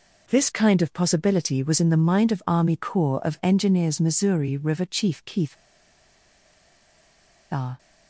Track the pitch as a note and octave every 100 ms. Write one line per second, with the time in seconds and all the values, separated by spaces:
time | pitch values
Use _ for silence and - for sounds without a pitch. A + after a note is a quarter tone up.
0 | _ _ _ B3+ C#4 - G#3+ F#3 E3 -
1 | F3 E3+ G3+ F#3+ - C3+ C#3 D#3+ E3 D#3+
2 | E3 F#3+ A3+ G3+ - E3+ E3+ D#3+ - G3
3 | D3 C3+ D#3+ D3+ F#3 F#3+ G3+ F#3 E3 D3+
4 | D#3+ D#3+ G3+ F3 C#3 C#3 D3+ D#3+ F3+ -
5 | G3+ - - - D3+ - _ _ _ _
6 | _ _ _ _ _ _ _ _ _ _
7 | _ _ _ _ _ D3+ B2+ B2+ _ _